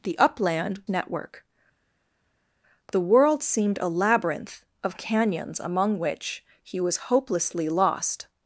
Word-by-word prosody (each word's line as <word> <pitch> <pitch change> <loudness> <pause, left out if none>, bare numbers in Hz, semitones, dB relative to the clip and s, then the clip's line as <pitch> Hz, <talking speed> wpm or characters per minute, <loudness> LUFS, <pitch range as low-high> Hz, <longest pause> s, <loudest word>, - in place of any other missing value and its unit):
The 175 -4 -5
upland 195 - +2
network. 185 -2 -5 1.5
The 190 - +2
world 275 +10 +5
seemed 205 -8 +1
a 180 - -2
labyrinth 205 +7 0 0.2
of - - -4
canyons 220 -6 -1
among 190 +3 0
which 170 - -4 0.2
he 185 - -8
was 180 -1 +1
hopelessly 175 -10 0
lost. 185 +4 0
195 Hz, 115 wpm, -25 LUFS, 175-225 Hz, 1.5 s, world